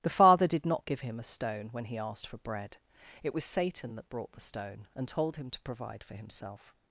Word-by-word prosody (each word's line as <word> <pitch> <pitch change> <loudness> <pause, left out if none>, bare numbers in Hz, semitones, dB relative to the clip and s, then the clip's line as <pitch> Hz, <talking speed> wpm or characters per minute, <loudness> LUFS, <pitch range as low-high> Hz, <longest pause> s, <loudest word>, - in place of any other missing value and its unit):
The 170 - +2
Father 185 0 +10
did 170 -2 -1
not 165 -1 0
give 140 -1 -3
him 115 -2 -7
a - - -11
stone 110 -2 -2
when 120 -2 -7
he 115 0 -7
asked 110 0 -1
for 120 - -13
bread. 105 -2 -8 0.5
It - - -2
was 160 -1 +1
Satan 175 -11 0
that 110 - -14
brought - - -8
the - - -20
stone 100 +1 -3
and 130 -1 -5
told 155 +2 -1
him 135 -4 -9
to - - -6
provide 125 -2 -9
for - - -17
himself. 100 -1 -4
120 Hz, 235 wpm, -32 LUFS, 110-160 Hz, 0.5 s, Father